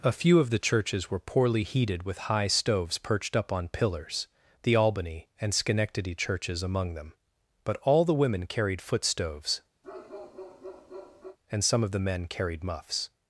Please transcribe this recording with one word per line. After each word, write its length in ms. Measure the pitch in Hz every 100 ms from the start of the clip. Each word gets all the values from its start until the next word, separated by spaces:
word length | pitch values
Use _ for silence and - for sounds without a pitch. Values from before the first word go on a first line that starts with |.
A 80 | 127
few 280 | - 170 175
of 100 | 131
the 80 | 113
churches 540 | - 117 - 101 -
were 80 | 95
poorly 420 | - 131 123 113
heated 460 | 107 131 113 87 92
with 220 | 92 -
high 180 | 107 101
stoves 500 | - - 101 85 -
perched 380 | - 107 -
up 180 | 117 -
on 140 | 92 87
pillars, 600 | - 113 82 69 - - _ _ _
the 120 | 123
Albany 520 | 113 110 98 87 80 _ _
and 120 | 104
Schenectady 600 | - - 107 107 - 92
churches 500 | 87 - 92 - 87
among 300 | 92 95 90
them, 180 | 80 78 _ _ _ _ _ -
but 120 | 104
all 240 | - 151 170
the 80 |
women 320 | 147 139 95 90
carried 340 | - 101 92
foot 240 | - 117
stoves, 560 | - - 85 73 - - _ _ 370 381 - 202 - 185 190 - 185 185 - 185 - - - - _
and 140 | 107
some 220 | - 120
of 80 | 107
the 80 | 101
men 260 | 95 90 87
carried 380 | - 90 82
muffs. 460 | 90 78 - - - _